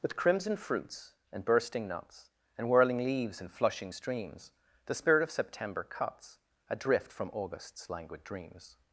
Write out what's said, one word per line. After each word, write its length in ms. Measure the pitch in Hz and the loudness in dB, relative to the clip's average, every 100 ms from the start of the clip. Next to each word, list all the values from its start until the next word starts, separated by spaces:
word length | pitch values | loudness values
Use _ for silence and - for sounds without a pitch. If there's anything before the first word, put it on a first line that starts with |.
With 140 | - | -4
crimson 420 | - 175 190 190 208 | 2 2 4 0 -4
fruits 560 | - 110 - - - _ _ | -2 -2 -2 -14 -16 _ _
and 140 | 101 | -6
bursting 420 | 98 117 113 120 101 | 4 4 4 -6 -4
nuts, 440 | 87 - - - _ _ - | -6 -8 -20 -20 _ _ -6
And 120 | 117 | 6
whirling 280 | 123 127 123 | 8 8 4
leaves 420 | 127 135 117 92 | 0 0 -2 -6
and 120 | 90 | -12
flushing 420 | - 113 - 95 | 2 2 2 -10
streams, 640 | - - 123 92 - - _ _ _ - | -8 -6 -6 -8 -12 -20 _ _ _ -6
The 80 | |
spirit 300 | 131 - 156 | 0 4 4
of 80 | 156 | 4
September 520 | - 117 - 107 90 | -2 -4 -6 -6 -6
cuts 560 | 85 - 117 - - - _ _ _ | -8 -4 -4 -4 -20 -20 _ _ _
Adrift 420 | 110 131 117 - | -4 2 2 2
from 200 | - - | -8 -6
August's 580 | 110 95 - - - - | -6 -8 -10 -12 -16 -10
languid 340 | 87 80 78 | -10 -8 -14
dreams. 520 | - 98 82 90 - _ _ | -10 -10 -10 -18 -20 _ _